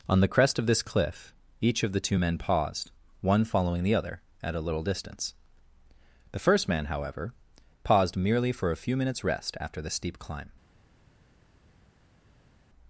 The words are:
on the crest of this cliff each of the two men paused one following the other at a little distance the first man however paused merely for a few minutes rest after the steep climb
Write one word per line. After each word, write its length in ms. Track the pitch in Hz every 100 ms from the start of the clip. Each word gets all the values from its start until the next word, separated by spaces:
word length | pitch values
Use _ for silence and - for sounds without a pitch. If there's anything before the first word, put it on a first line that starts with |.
| -
on 100 | 95
the 80 | 95
crest 300 | - 135 -
of 80 |
this 160 | 113 113
cliff 520 | - 104 87 - - _ - -
each 220 | 117 117
of 100 | 107
the 80 | 95
two 180 | - 98
men 220 | 87 85
paused 520 | - 87 73 - - - - -
one 240 | 92 104
following 380 | 110 101 90 87
the 120 | 92
other 260 | 107 85 - _ _
at 120 | 82
a 60 | 82
little 220 | 80 80
distance 520 | 85 92 - - - - - - - - - - - _ -
the 80 | -
first 300 | - 196 -
man 180 | 82 73
however 460 | 73 71 - 101 - _ - _ _
paused 340 | - 104 92 95
merely 360 | 95 120 123
for 180 | 120 90
a 60 | 80
few 200 | - 131
minutes 280 | 131 127
rest 320 | 92 71 - -
after 200 | 73 -
the 100 | 76
steep 280 | - 90 -
climb 320 | - 73 - - _ _ _ _ _ _ _ _ _ _ _ _ _ _ _ _ _ _ _ _ _ _